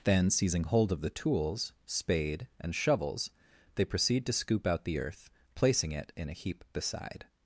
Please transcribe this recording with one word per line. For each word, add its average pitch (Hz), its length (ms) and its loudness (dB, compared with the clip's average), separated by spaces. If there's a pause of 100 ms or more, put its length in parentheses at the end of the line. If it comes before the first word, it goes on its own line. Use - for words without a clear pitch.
Then, 95 260 6
seizing 87 340 2
hold 107 280 4
of 80 100 -2
the 78 80 -2
tools 98 640 -2 (120)
spade 78 640 -2 (120)
and 85 140 -6
shovels 85 560 0 (460)
they 98 100 2
proceed - 400 0
to 127 80 -2
scoop - 340 0
out 87 180 0
the 78 140 -2
earth, - 300 -8 (260)
placing 127 360 2
it 76 240 -8
in 80 140 -6
a 80 40 -8
heap - 300 -8 (100)
beside. - 520 -8 (200)